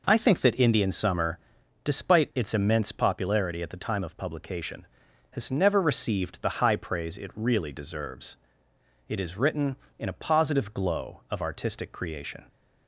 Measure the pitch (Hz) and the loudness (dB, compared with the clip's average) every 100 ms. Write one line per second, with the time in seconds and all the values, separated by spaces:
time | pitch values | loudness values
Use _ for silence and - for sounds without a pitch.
0 | - 226 - 175 123 120 120 110 95 - | 4 4 6 6 4 6 4 6 2 2
1 | 104 87 82 80 _ _ _ _ - 139 | 2 2 -2 -4 _ _ _ _ -2 -2
2 | - 175 147 - 113 104 101 113 107 - | 4 4 4 -2 0 2 4 4 2 0
3 | 113 92 95 107 90 85 85 92 - 101 | 0 0 0 0 0 -4 -8 -8 -4 -4
4 | 85 - 92 80 - 87 - - - _ | -4 -6 -8 -8 -6 -6 -6 -12 -18 _
5 | _ _ _ - - 135 196 196 165 - | _ _ _ -6 -4 2 2 4 0 0
6 | - 98 87 - 101 - 117 107 - 90 | 0 -2 -2 -4 -6 0 2 2 -2 -4
7 | 82 98 98 - 117 113 78 73 73 78 | -4 -8 -10 -4 0 0 0 -8 -8 -6
8 | 71 65 - - _ _ _ _ _ _ | -8 -8 -14 -14 _ _ _ _ _ _
9 | _ 101 85 90 139 151 143 131 - - | _ -4 -4 0 0 0 -4 -4 -16 -8
10 | 98 - - 156 147 139 101 - 92 80 | -6 -6 0 2 4 0 -2 -2 -2 -2
11 | 58 - _ 92 82 78 113 - 87 - | -6 -14 _ -6 -4 -4 -4 -4 -8 -6
12 | 87 78 71 - - _ _ _ | -8 -6 -10 -14 -18 _ _ _